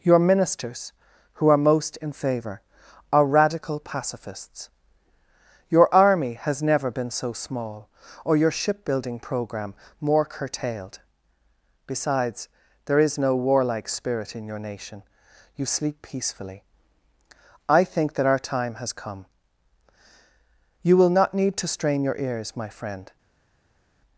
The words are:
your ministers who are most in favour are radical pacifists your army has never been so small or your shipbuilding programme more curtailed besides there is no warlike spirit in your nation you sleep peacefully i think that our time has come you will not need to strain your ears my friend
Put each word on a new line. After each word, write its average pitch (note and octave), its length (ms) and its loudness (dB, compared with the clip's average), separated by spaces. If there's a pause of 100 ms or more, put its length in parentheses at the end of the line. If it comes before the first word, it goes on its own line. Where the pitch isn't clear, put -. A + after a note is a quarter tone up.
your E3+ 160 6
ministers F3 720 0 (420)
who D3+ 140 2
are D3+ 80 8
most D3+ 400 2
in D3+ 160 -8
favour A#2 480 -6 (520)
are D3 120 6
radical D3+ 540 2
pacifists - 920 -12 (1000)
your E3 240 6
army F3+ 400 6
has C#3+ 300 -4
never D3 280 2
been B2 200 -6
so A#2+ 220 -6
small A2 560 -10 (360)
or D#3+ 100 2
your D#3 160 2
shipbuilding C3+ 680 -4
programme G#2+ 560 -6 (240)
more D3+ 260 2
curtailed A#2 760 -8 (840)
besides C3 640 -4 (360)
there C#3+ 140 2
is D3+ 200 2
no C3+ 160 2
warlike B2+ 520 0
spirit A#2 480 -6
in A2 120 -12
your A2 100 -10
nation G#2 460 -12 (520)
you C3+ 120 -6
sleep D3+ 340 -6
peacefully G2+ 640 -10 (1040)
i E3 160 6
think D#3 300 -2
that C3+ 120 0
our C3+ 140 2
time B2 360 -6
has A#2 180 -10
come G2 320 -12 (1600)
you F3+ 140 6
will F3+ 140 6
not F#3 240 2
need G3 240 0
to F3 100 -6
strain C#3+ 360 -2
your C3+ 140 -2
ears A#2+ 380 -6
my G#2+ 140 -8
friend G2 420 -12 (1040)